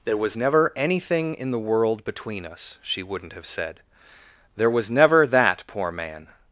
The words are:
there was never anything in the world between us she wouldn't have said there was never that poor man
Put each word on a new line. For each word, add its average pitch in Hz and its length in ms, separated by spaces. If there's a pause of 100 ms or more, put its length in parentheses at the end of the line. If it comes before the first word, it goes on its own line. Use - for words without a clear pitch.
there 110 140
was 107 200
never 143 400
anything 165 600
in 131 160
the 120 80
world 110 460
between 104 400
us - 360
she - 220
wouldn't 87 300
have 85 120
said 82 360 (760)
there 110 140
was 117 200
never 156 380
that 117 380
poor 95 240
man 80 380 (240)